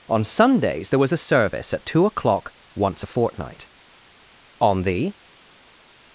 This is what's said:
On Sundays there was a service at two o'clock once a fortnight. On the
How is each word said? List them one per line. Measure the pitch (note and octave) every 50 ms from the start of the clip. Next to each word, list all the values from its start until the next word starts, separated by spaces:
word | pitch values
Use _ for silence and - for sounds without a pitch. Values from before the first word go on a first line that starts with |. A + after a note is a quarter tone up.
| _
On | - A2 A2 A2
Sundays | - - - A3 C4 C4+ G3+ - E2+ C2+ D#2 F#2
there | - - C3+
was | C#3 B2+
a | E3+
service | D#3+ - - D#3+ C3 A2 F2+ - A1+ - - -
at | - -
two | - - D#3+ F3+
o'clock | G#3+ - - - B2 G2+ F#2+ - - - - - - -
once | - G2 G2 E2+ -
a | -
fortnight. | - - B2 A#2 - - - D#2 B1 - - - - - - - - - - - - - - - - - - - - - -
On | - G#2+ G2 F#2+ F2+
the | G2 F2+ F2+ C#3 G3 G#3 - - - - - - - - - - - - - - - - - - -